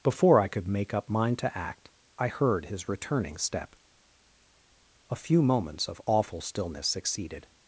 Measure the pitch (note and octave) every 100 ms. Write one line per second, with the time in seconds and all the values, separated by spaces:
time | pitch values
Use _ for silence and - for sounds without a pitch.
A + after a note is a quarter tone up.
0 | - - F#3 B2+ G2 G#2+ F2+ G2+ G2+ G#2
1 | - A2 A2+ A#2+ B2+ - D#2 - - _
2 | _ - B2 - C3+ F#2+ D#2 G2 - G2
3 | - C#3 E2+ D#2 - F2+ F2 - _ _
4 | _ _ _ _ _ _ _ _ _ _
5 | _ - - E3 C3+ B2+ D#2+ D2 - -
6 | - G#2+ G#2+ E2+ - - F2 D2+ - F#2
7 | - - E2 D#2 - _